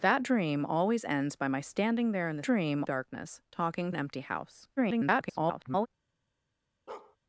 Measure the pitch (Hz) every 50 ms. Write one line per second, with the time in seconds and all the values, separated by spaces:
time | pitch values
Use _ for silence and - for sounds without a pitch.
0 | - 185 240 277 247 - 254 220 175 151 147 143 143 - - 165 180 208 233 226
1 | - - 147 139 139 147 - _ 143 135 135 135 160 - - - 202 226 233 233
2 | 240 233 202 185 170 165 156 147 - - 247 208 165 151 143 143 143 - 139 131
3 | 127 _ 135 - - 165 - - _ _ - - 170 165 160 - 175 175 175 151
4 | 143 143 - 131 135 - 92 80 - - - - - _ _ 269 254 196 226 233
5 | - - 208 269 - - - - 156 165 - - - - 131 190 220 - _ _
6 | _ _ _ _ _ _ _ _ _ _ _ _ _ _ _ _ _ - - -
7 | - - _ _ _